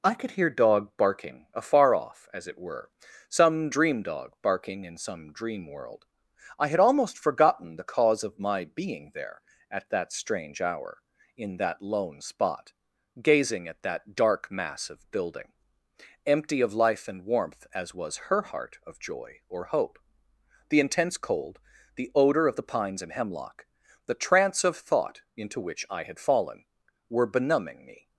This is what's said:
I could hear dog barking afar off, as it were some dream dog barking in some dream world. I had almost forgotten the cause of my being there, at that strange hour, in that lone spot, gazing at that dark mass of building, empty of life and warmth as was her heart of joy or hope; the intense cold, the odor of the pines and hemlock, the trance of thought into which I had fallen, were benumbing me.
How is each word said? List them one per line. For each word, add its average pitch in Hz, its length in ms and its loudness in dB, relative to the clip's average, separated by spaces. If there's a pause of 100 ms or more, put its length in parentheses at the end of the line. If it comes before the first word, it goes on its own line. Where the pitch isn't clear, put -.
I 214 120 4
could - 160 -8
hear 175 180 0
dog 107 480 4
barking 80 560 0
afar 139 400 6
off, 69 400 -4
as 90 140 -10
it - 100 -12
were 82 320 -12 (400)
some 160 400 4
dream 139 340 0
dog 73 300 -8 (100)
barking 95 440 -2
in 85 100 -16
some 80 380 -12
dream 107 360 -8
world. 64 360 -14 (520)
I 147 100 0
had 165 120 2
almost 247 380 4
forgotten 156 580 2
the - 160 -12
cause 113 320 4
of 101 160 -10
my 98 240 -2
being 80 500 -10
there, 67 280 -12 (280)
at 98 200 -8
that 90 240 -2
strange 80 480 -6
hour, 73 400 -6 (340)
in 98 220 -8
that 90 240 -4
lone 98 400 -4
spot, - 500 -4 (500)
gazing 117 460 2
at - 140 -16
that 98 340 -8
dark 110 340 2
mass 92 400 -8
of - 220 -18
building, 87 400 -6 (760)
empty 147 360 2
of 104 120 0
life 113 360 2
and 92 160 -14
warmth 101 480 -2
as 92 200 -8
was 82 380 -8
her 202 120 0
heart - 420 -10
of - 140 -20
joy 60 500 -12
or 90 160 -8
hope; - 340 -2 (720)
the 151 100 6
intense 165 380 0
cold, 82 420 -4 (360)
the 127 200 -8
odor 143 320 6
of 127 80 0
the - 140 -8
pines 98 320 -2
and 85 100 -12
hemlock, 90 540 -8 (400)
the 123 120 -4
trance 190 460 4
of 175 140 2
thought - 460 0 (120)
into 107 240 -8
which 87 300 -8
I 85 140 -6
had 90 160 -14
fallen, 90 440 0 (460)
were 117 200 2
benumbing 104 560 -2
me. - 220 -20 (100)